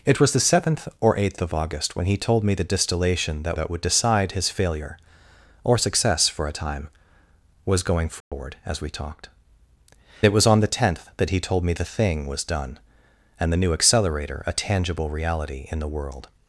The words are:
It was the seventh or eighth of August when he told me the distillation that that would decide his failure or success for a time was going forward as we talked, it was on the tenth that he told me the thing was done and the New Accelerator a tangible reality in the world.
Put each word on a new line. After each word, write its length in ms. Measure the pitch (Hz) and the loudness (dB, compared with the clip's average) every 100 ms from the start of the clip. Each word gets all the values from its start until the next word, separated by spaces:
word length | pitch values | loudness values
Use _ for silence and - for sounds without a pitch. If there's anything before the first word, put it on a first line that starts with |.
It 160 | - 135 | 2 4
was 140 | 143 | 4
the 60 | 131 | 4
seventh 480 | - 170 165 151 - _ | 4 4 2 -2 -6 _
or 160 | 113 - | 2 4
eighth 240 | 101 - | 0 0
of 100 | 85 | -2
August 420 | 82 80 73 - | -2 -2 -4 -6
when 120 | - 92 | -2 -2
he 100 | 101 | 0
told 260 | - 117 | 2 2
me 120 | 104 | 2
the 100 | 95 | 0
distillation 760 | 90 95 - 87 90 90 - 76 | 0 -2 0 0 0 0 -2 -4
that 160 | 82 | -4
that 180 | 82 80 | -4 -4
would 100 | 85 | -4
decide 540 | 87 - 117 107 98 | 0 0 2 2 0
his 160 | 95 - | -2 -4
failure 480 | - 90 78 76 - _ - - - - _ | -2 -2 -2 -8 -14 _ -20 -20 -20 -20 _
or 140 | - 120 | 0 2
success 500 | 101 - 117 80 - | 2 0 0 2 0
for 200 | - 76 | 0 -6
a 60 | |
time 360 | - 78 71 73 _ _ _ _ _ _ _ | -4 -6 -6 -10 _ _ _ _ _ _ _
was 160 | - 92 | 0 0
going 280 | - 85 80 | 2 0 0
forward 480 | - _ 69 64 - | -6 _ -10 -10 -12
as 160 | - 80 | -8 -6
we 80 | 76 | -6
talked, 400 | - 76 76 - _ _ _ _ _ _ _ _ - | -8 -10 -10 -20 _ _ _ _ _ _ _ _ 2
it 80 | 107 | 4
was 140 | 104 110 | 6 6
on 120 | 107 | 6
the 80 | 107 | 4
tenth 400 | - 113 80 - - | 2 0 0 -8 -4
that 120 | 87 | 0
he 100 | 95 | 0
told 240 | - 92 | 0 0
me 100 | 87 | 0
the 120 | 82 | -2
thing 420 | 87 - 107 76 69 | -4 0 0 0 -4
was 160 | 69 | -8
done 340 | - 78 67 69 _ _ _ _ _ _ | -4 -4 -6 -12 _ _ _ _ _ _
and 140 | 85 | 0
the 40 | 85 | 2
New 160 | 92 | 2
Accelerator 680 | 80 - 117 95 76 71 69 - | 2 4 4 2 -2 -6 -6 -6
a 60 | |
tangible 560 | - - 98 90 82 78 | -6 -2 0 0 -2 -4
reality 580 | 76 82 82 73 67 64 | -2 -2 -2 -4 -8 -8
in 80 | 80 | -6
the 140 | 76 | -4
world. 340 | 76 71 65 - _ | -6 -8 -12 -18 _